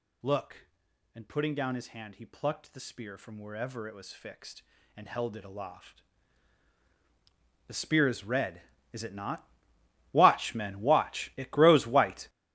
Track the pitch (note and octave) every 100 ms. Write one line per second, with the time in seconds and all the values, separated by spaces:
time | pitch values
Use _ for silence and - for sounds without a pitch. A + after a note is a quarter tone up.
0 | _ _ B2 C#3+ - - _ _ _ _
1 | _ A#2 G#2+ D3 D3+ C#3 C3+ B2+ - A#2
2 | G#2+ G2 A2+ - D3 D#3 - C3 - -
3 | G#2+ G2 - G#2+ G#2 G#2+ C3 B2+ G#2+ G2+
4 | F#2 - G#2+ - - - _ _ _ -
5 | G#2 B2 A#2+ G#2 G2 G2+ F#2+ F2+ - _
6 | _ _ _ _ _ _ _ _ _ _
7 | _ _ _ _ _ _ - B2 - D#3
8 | C#3 A#2 G2+ B2+ G#2 F2 - _ _ A2
9 | G#2+ G2+ G#2 D#3 _ _ _ _ _ _
10 | _ C#3+ F3+ - - A#2 G#2 G2 A2+ D3+
11 | - - - - C3 - E3 D3+ A#2 C3
12 | G2+ - - _ _